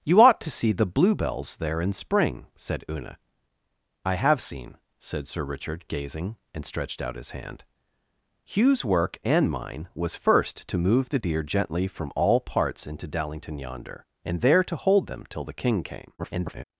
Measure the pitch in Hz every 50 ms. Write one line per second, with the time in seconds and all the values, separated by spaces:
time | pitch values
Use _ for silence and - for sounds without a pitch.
0 | _ 143 175 202 226 262 226 - - - - - - 110 101 87 110 90 - 135
1 | 165 214 208 135 78 67 57 58 69 - - - 82 78 80 82 87 98 101 -
2 | - _ 196 208 170 90 64 57 - _ _ _ - - 85 71 - - 80 76
3 | 62 50 50 _ _ _ _ _ _ _ _ _ _ _ _ _ _ _ _ _
4 | _ - 92 87 123 143 151 - - - - 67 60 55 - _ _ _ _ _
5 | - - - 78 71 - - 82 76 67 71 - - 80 78 85 - _ 80 73
6 | 71 69 - 80 85 101 113 _ _ _ - 78 73 - - 82 71 - - -
7 | 67 62 60 62 60 - - 65 50 50 53 - - _ _ _ _ _ _ _
8 | _ _ _ _ _ _ _ _ _ - - 196 233 269 277 247 - 110 95 87
9 | 85 - - - - 110 143 175 160 92 73 62 57 50 55 71 85 - _ 76
10 | 85 82 - - - 214 202 113 - - - - - - - 87 85 92 113 131
11 | 131 - - 127 - 90 78 80 78 73 - 101 101 - 78 87 92 92 - -
12 | 80 71 - 73 82 95 113 127 _ - - 107 82 69 - - - 71 78 76
13 | - 78 78 82 78 76 78 76 - - 78 71 67 64 64 62 55 - 50 -
14 | - _ _ _ _ 82 87 82 80 127 156 185 180 - 170 - - 92 98 202
15 | 123 - 64 57 52 - - 80 71 - - - - 123 113 92 - - - -
16 | - - _ - - - 92 90 90 82 - 60 62 _ _